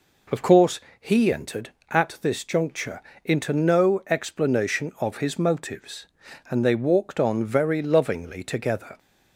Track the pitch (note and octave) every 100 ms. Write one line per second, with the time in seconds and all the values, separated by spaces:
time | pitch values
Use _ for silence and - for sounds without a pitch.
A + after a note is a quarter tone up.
0 | _ _ - B2+ - F3+ F3 - - _
1 | - A3 G#3+ D#2 D#2+ A2 A2+ _ _ D#3+
2 | E3 - D3+ - - E3+ D#3+ - - -
3 | - - - D#3 - D3 D#3+ E3+ F#3 F#3+
4 | - D#3+ - - D3 A#2+ G#2 - D3 -
5 | A2+ - C#3+ - E3+ D#3+ - - - -
6 | - _ - - - B2 A#2+ A#2 C3+ F3+
7 | G3+ - B2 A2 A2 C3 D#3 D#3 D3 D#3+
8 | - F#2 E2+ F#2 - A#2+ B2 A2 - -
9 | _ _ _